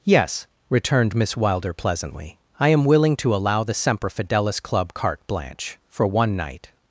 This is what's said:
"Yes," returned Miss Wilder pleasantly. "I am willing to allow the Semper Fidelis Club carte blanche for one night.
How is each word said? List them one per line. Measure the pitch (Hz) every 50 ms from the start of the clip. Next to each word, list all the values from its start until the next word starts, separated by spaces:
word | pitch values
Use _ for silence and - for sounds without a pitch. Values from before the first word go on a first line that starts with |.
| _
"Yes," | 196 196 143 95 - - - - _ _ _ _
returned | _ 131 123 - - 135 127 117 107 95
Miss | 117 113 - -
Wilder | 120 110 104 92 92 90 95 85
pleasantly. | - - 101 87 85 - 73 - 73 76 80 - _ _ _ _ -
"I | 139 151
am | 160 147 139
willing | 139 151 151 156 156 147
to | - - 123 107
allow | 98 98 101 104 107 110
the | 107 107
Semper | - - 139 113 101 - 98
Fidelis | - - 104 - 113 107 104 104 101 -
Club | - - - 98 90 85 -
carte | - - 95 78 _ _
blanche | - 104 87 69 65 - - - - - _ _
for | _ _ - 110
one | 98 95 110 117 110 101
night. | 92 80 71 65 - - - _ _ _ _